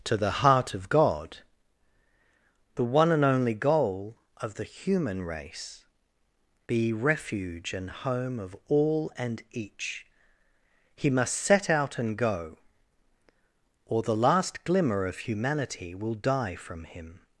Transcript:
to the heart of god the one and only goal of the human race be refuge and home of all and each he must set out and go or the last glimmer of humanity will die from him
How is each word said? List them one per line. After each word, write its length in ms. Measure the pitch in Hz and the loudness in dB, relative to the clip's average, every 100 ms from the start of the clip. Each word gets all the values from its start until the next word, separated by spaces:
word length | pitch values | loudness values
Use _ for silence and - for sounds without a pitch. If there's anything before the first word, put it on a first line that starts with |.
to 120 | - 104 | -2 0
the 140 | 101 | 0
heart 420 | - 139 131 - | 4 6 6 2
of 160 | 98 92 | -8 2
god 480 | 147 139 78 82 - _ _ _ _ _ _ _ _ _ _ _ _ _ | 4 4 2 -8 -16 _ _ _ _ _ _ _ _ _ _ _ _ _
the 80 | - | -4
one 280 | 120 135 165 | 2 4 6
and 120 | 160 | 6
only 300 | 139 131 123 | 4 4 2
goal 640 | 107 139 160 117 95 104 - _ _ | 0 2 4 2 -2 -10 -16 _ _
of 180 | 113 | -10
the 80 | 101 | -8
human 580 | 104 - 185 190 135 95 | -12 -8 -2 0 0 -4
race 640 | 87 80 71 - - - _ _ _ _ _ _ _ _ - | -6 -8 -10 -14 -14 -16 _ _ _ _ _ _ _ _ -4
be 240 | 117 113 | 0 0
refuge 840 | 110 135 151 - 107 92 85 - | 0 0 0 -2 -6 -6 -8 -8
and 160 | 95 92 | -8 -8
home 500 | - 135 123 127 123 | -6 -4 -4 -4 -6
of 160 | 92 - _ | -10 -14 _
all 440 | 147 151 156 156 | 2 4 0 -4
and 280 | - 123 113 - | -6 -6 -6 -8
each 540 | 120 101 - - - - _ _ _ _ _ _ _ _ | -10 -10 -8 -8 -8 -16 _ _ _ _ _ _ _ _
he 140 | - 147 | -2 2
must 260 | 127 120 | 2 0
set 340 | - - 202 190 | -2 4 4 4
out 280 | 156 139 - | 0 0 -4
and 200 | 113 107 | -4 0
go 400 | 117 92 82 - _ _ _ _ _ _ _ _ _ _ _ _ | -2 -2 -8 -14 _ _ _ _ _ _ _ _ _ _ _ _
or 160 | _ 113 | _ -2
the 140 | 110 | 0
last 480 | 107 123 180 180 - | 4 4 4 0 -6
glimmer 420 | - 190 151 101 | 0 2 2 0
of 140 | 92 - | -2 -4
humanity 760 | - 104 127 151 123 - 90 | -6 -4 -2 -2 -4 -8 -10
will 220 | 92 110 | -6 -6
die 400 | 110 117 135 107 | -2 -2 0 -2
from 280 | 87 - 85 | -8 -12 -12
him 360 | 80 90 80 90 _ _ | -12 -16 -16 -18 _ _